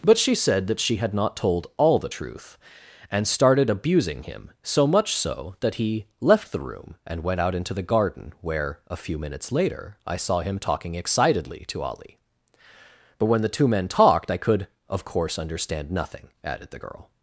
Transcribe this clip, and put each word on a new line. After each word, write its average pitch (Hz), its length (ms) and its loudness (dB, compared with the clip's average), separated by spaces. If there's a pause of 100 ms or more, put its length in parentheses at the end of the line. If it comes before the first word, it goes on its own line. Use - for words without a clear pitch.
But 214 140 8
she 254 180 2
said 95 320 2
that 110 120 -2
she - 180 0
had 98 160 -2
not 104 240 -2
told 87 300 0 (100)
all 147 220 4
the 69 100 -4
truth, - 500 -10 (540)
and 104 160 0
started 131 420 4
abusing 101 540 0
him - 300 -14 (120)
so 143 240 4
much 202 280 2
so 87 460 -4
that 113 140 0
he 110 320 -2 (140)
left 170 320 2
the 87 80 -4
room 58 360 -12 (100)
and 82 160 -6
went 90 180 -2
out 90 140 0
into 90 180 -4
the 92 100 -4
garden, 98 580 0
where, 76 480 -4
a 85 80 -6
few 80 200 -6
minutes 71 340 -8
later, 147 540 -4
I 87 120 -4
saw 90 240 0
him 98 180 -2
talking 82 360 -4
excitedly 87 720 0
to 80 140 -6
Ali. - 360 -10 (1000)
But 107 80 2
when 113 160 2
the 107 60 0
two 139 200 2
men 95 200 2
talked 110 420 4
I 95 60 0
could, 104 300 0 (220)
of - 160 -4
course, 85 340 -2
understand 80 520 -6
nothing," - 380 -6 (160)
added - 260 -8
the - 80 -12
girl. - 340 -14 (120)